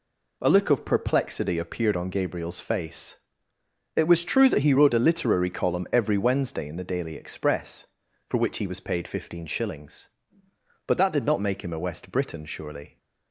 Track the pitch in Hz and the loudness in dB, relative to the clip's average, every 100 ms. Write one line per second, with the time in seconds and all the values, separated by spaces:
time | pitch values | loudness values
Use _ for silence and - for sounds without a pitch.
0 | _ _ _ _ 131 185 202 139 - 120 | _ _ _ _ 4 4 4 0 2 0
1 | - 147 - - 95 82 85 - 113 90 | 2 0 0 -2 0 0 -4 0 0 2
2 | 90 98 90 87 82 85 - 107 80 - | -2 -2 -2 -4 -4 -6 -2 -4 -2 -2
3 | - - _ _ _ _ _ _ _ - | -2 -4 _ _ _ _ _ _ _ -2
4 | 160 170 - 262 262 143 143 135 147 117 | 4 4 4 4 4 4 4 6 6 6
5 | 131 160 120 92 90 - 92 87 92 123 | 2 2 2 2 2 0 -2 0 0 0
6 | 104 101 113 135 131 - 73 85 90 90 | 2 2 2 0 -2 -4 -6 -8 -4 -4
7 | 80 76 - - 143 117 - - - _ | -4 -8 -10 -4 -2 -2 -2 -6 -6 _
8 | _ _ _ 117 117 - 98 90 - 90 | _ _ _ -2 -2 -2 -4 -6 -4 -4
9 | 85 95 - 85 82 - 110 73 73 - | -4 -8 -8 -10 -8 -4 -4 -6 -10 -10
10 | - _ _ _ _ _ _ _ - - | -10 _ _ _ _ _ _ _ -2 2
11 | 190 156 120 151 101 95 87 82 90 82 | 2 2 0 0 0 -2 -6 -4 -4 -6
12 | - 123 135 78 78 - 78 73 73 _ | -4 -4 -2 -8 -10 -10 -8 -10 -14 _
13 | _ _ _ | _ _ _